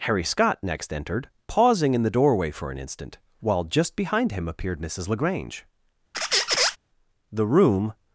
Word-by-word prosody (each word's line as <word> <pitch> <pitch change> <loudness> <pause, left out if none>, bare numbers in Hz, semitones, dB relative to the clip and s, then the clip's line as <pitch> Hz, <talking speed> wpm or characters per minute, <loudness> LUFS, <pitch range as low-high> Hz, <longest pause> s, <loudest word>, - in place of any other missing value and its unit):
Harry - - 0
Scott - - +2
next - - -6
entered, - - -6 0.2
pausing 215 - +4
in 120 - +1
the 110 - +1
doorway 120 - +3
for 70 - -9
an 65 - -10
instant, 65 - -12 0.2
while 90 - 0
just 155 - 0
behind 215 +4 0
him 85 - -6
appeared 85 0 -7
Missus 85 +4 -7
LaGrange. 110 0 -3 1.7
The 105 0 -1
room 110 - +4
110 Hz, 145 wpm, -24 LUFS, -, 1.7 s, pausing